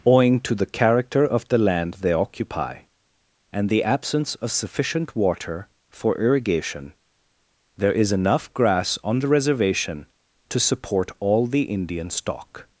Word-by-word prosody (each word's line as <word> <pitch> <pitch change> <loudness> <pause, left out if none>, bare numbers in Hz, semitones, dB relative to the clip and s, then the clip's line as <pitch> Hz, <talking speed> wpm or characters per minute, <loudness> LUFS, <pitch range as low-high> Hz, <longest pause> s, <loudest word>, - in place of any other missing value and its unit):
Owing 125 0 +7
to 120 - -2
the 100 -2 0
character 125 +6 +2
of 120 -5 0
the 125 - +4
land 90 -6 +1
they 90 -2 +2
occupy, 80 - -4 0.7
and 100 0 -1
the 110 +1 +3
absence 145 +2 -1
of 120 - -6
sufficient 160 +6 -2
water 95 -6 -2 0.2
for - - -2
irrigation, 105 - 0 0.8
there 100 0 +2
is 110 -2 +2
enough 95 -1 +1
grass - - +2
on 110 +4 0
the 140 - -1
reservation 120 - +1 0.4
to - - -1
support 95 -2 +1
all 105 +4 +2
the 140 +4 +1
Indian 90 -5 -5
stock. - - -7
110 Hz, 140 wpm, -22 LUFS, 95-125 Hz, 0.8 s, Owing